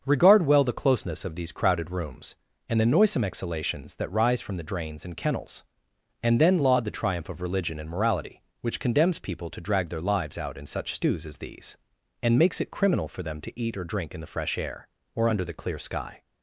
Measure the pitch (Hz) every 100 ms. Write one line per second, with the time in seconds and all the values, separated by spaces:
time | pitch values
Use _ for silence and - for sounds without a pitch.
0 | 131 143 180 208 147 143 127 - 139 127
1 | 95 80 92 82 82 - 98 87 82 90
2 | 76 62 - - _ _ - 113 113 151
3 | 214 147 101 - 87 82 76 73 69 -
4 | 76 98 117 123 - 92 80 92 80 76
5 | 87 85 151 113 - - _ _ _ _
6 | _ _ 117 117 160 185 139 127 107 -
7 | 104 87 80 82 90 95 87 78 78 85
8 | 113 87 - - _ _ 117 - 123 117
9 | 175 165 - 85 85 - 90 98 85 85
10 | 90 101 78 85 76 71 69 - - -
11 | 160 87 80 76 76 - - - _ _
12 | _ _ 120 120 175 - 170 - 202 127
13 | 80 - 82 78 - - 117 101 87 104
14 | 80 82 78 - 78 - 76 - - _
15 | _ - 113 107 90 - 98 78 - 80
16 | 55 - _ _